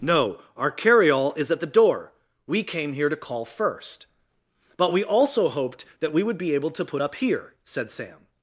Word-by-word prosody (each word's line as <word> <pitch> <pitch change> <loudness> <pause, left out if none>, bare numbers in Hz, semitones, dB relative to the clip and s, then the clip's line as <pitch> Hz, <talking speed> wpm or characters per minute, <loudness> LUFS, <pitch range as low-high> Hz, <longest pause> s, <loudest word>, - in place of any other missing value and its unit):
"No. - - +2 0.2
Our - - 0
carryall 150 - +5
is 150 +2 -1
at 165 - +1
the - - -5
door. 470 +2 +4 0.4
We 220 - 0
came 155 -6 -4
here 145 +2 0
to 155 - -2
call 120 -6 -8
first, 115 0 -4 0.7
but 180 0 +2
we 185 +3 +3
also 270 +8 +3
hoped 130 -3 -5 0.2
that 160 -1 -3
we 170 +4 +3
would 230 -1 -2
be 170 -4 -2
able 150 +3 -1
to 175 +3 -4
put 145 -5 -4
up 145 - -2
here," 460 - -2
said - - -4
Sam. - - -4
165 Hz, 200 wpm, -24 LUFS, 145-230 Hz, 0.7 s, carryall